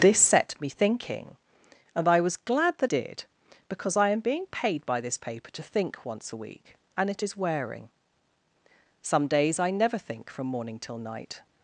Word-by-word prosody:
This 200 +3 +9
set - - +8
me 145 - -4
thinking; 205 - -1 0.6
and 165 +1 0
I 170 0 +7
was 180 0 +1
glad 320 - +1
that 260 - +2
did, - - -3 0.4
because 195 0 -3
I 205 0 +5
am 210 +2 +1
being 280 +11 -1
paid 175 - -2
by 125 -1 0
this 120 +1 -3
paper 115 -1 -11
to 160 - -10
think 190 +1 -3
once 115 -3 -9
a - - -9
week, 110 -1 -15 0.2
and 195 +1 +1
it 200 +1 -6
is 205 -1 -4
wearing. 155 - -3 1.1
Some 145 -2 +2
days 150 +3 +3
I 180 0 +2
never 225 +3 +1
think 115 - -12
from 135 -1 -7
morning 115 -3 -6
till 120 0 -10
night. 110 -1 -10
170 Hz, 185 wpm, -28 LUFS, 125-205 Hz, 1.1 s, This